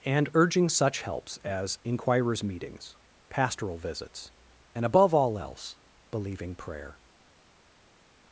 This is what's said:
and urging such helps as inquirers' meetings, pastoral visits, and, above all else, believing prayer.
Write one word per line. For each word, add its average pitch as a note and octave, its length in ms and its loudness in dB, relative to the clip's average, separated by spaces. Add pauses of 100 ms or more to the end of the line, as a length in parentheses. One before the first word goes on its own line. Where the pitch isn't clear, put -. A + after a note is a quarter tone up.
and C#3+ 300 2
urging E3+ 360 6
such C#3 320 2
helps - 360 -8
as F#2+ 460 -4
inquirers' A#2+ 600 0
meetings, - 520 -8 (340)
pastoral A#2 480 -2
visits, - 540 -10 (420)
and, A#2 120 -2
above F3+ 280 6
all B2+ 240 4
else, C#2 400 -10 (320)
believing F#2+ 460 -6
prayer. D2 460 -12 (1300)